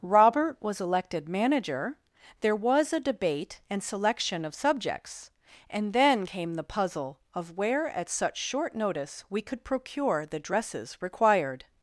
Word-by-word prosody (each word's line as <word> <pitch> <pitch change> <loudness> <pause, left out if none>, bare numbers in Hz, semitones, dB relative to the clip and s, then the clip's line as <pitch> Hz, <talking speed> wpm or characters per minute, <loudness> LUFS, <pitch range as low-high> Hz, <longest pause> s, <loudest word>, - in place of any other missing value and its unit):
Robert 230 - +7
was 210 -2 -4
elected 180 -3 -1
manager; 250 - 0 0.4
there 215 -1 +3
was 265 +8 +3
a 325 - +2
debate 190 - -2
and 200 -1 -3
selection 205 -4 0
of 155 -1 -7
subjects, 285 -3 -2 0.4
and 210 0 -3
then 260 -5 +6
came 175 -2 -5
the 160 - -4
puzzle 160 -7 -3 0.2
of 170 -1 -7
where, 260 +10 +1
at 175 -10 -5
such - - -1
short 290 +3 -2
notice, 180 -10 -3
we 210 +2 -2
could 250 +3 -9
procure 260 - -1
the 155 0 -7
dresses 205 +8 -3
required. 180 - +3
205 Hz, 145 wpm, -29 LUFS, 175-255 Hz, 0.4 s, Robert